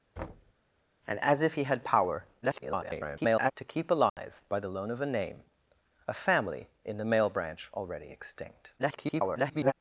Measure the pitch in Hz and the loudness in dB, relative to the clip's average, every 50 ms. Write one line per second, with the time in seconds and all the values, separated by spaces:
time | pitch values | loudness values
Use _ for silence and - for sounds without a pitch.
0 | _ _ _ 82 - - - - _ _ _ _ _ _ _ _ _ _ _ _ | _ _ _ -8 -8 -8 -10 -20 _ _ _ _ _ _ _ _ _ _ _ _
1 | _ - 107 101 - 139 147 139 160 156 - 151 139 131 139 120 - - - 110 | _ -6 -4 0 4 4 4 4 4 0 2 0 0 0 0 -2 0 4 4 4
2 | 92 90 78 76 - _ _ _ - 127 - - - - 95 92 - - - 78 | 4 4 0 -4 -6 _ _ _ -4 -4 -2 -2 -6 -4 -4 -4 -4 -4 -6 -4
3 | 78 76 71 - - 113 113 110 120 131 _ - - - - 160 160 - 175 151 | -4 -6 -4 0 2 4 4 4 4 0 _ -2 -12 -6 -4 -4 0 2 4 4
4 | 127 104 _ - 69 69 - - _ _ 101 101 98 95 95 95 98 110 120 120 | 4 4 _ -2 -14 -14 -14 -20 _ _ -4 -2 -2 -4 -6 -4 -4 -4 -4 -4
5 | 143 143 131 107 95 76 - 67 - _ _ _ _ _ _ _ _ _ _ _ | -4 -2 -2 -2 -2 -4 -8 -14 -20 _ _ _ _ _ _ _ _ _ _ _
6 | _ - 113 - - 185 185 151 113 92 73 62 - _ _ _ _ - 107 104 | _ -6 -6 0 2 4 4 4 2 0 -6 -8 -10 _ _ _ _ -8 -6 -4
7 | 107 113 113 110 107 101 95 101 85 80 80 - - - - 104 98 87 85 76 | 0 2 4 4 4 4 2 -2 -4 -4 -8 -10 -14 -10 -8 -8 -6 -6 -8 -10
8 | 76 69 - _ - - - - - - - _ _ - _ _ - 151 - - | -10 -14 -16 _ -14 -14 -12 -12 -14 -14 -14 _ _ -20 _ _ -4 -4 -4 -4
9 | - 151 - 160 196 190 - 120 139 143 135 151 - 135 - _ | -6 -4 0 0 0 0 0 0 -2 -2 0 2 2 2 2 _